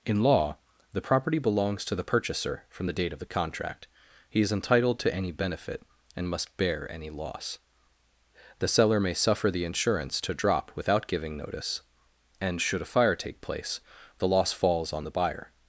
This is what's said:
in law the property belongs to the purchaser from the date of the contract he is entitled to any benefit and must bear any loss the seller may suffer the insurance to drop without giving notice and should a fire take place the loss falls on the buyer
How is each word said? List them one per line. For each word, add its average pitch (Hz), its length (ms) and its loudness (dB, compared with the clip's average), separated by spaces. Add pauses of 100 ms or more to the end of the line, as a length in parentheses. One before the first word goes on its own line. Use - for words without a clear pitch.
in 104 180 2
law 104 340 4 (360)
the 98 80 -2
property 135 360 2
belongs 104 480 0
to - 100 -4
the 90 80 -4
purchaser - 680 -2
from - 180 -6
the 87 80 -2
date 87 180 -2
of 76 80 -10
the - 140 -10
contract - 540 -4 (420)
he 107 100 2
is 101 100 4
entitled 120 500 2
to - 140 0
any 92 160 -2
benefit - 520 -4 (340)
and 90 140 -4
must - 300 -4
bear 80 320 0
any 80 180 -10
loss - 480 -8 (1000)
the 90 80 0
seller 110 320 6
may 92 160 2
suffer - 340 2
the 87 160 -2
insurance 82 560 -2
to 90 140 -4
drop 82 400 0
without 101 320 2
giving 78 280 -4
notice - 460 -6 (580)
and 90 220 -2
should 87 220 -2
a - 80 -10
fire 117 240 4
take - 260 -10
place - 400 -6 (380)
the 92 80 0
loss 95 260 4
falls 85 400 0
on 76 140 -4
the - 60 -6
buyer - 420 -2 (160)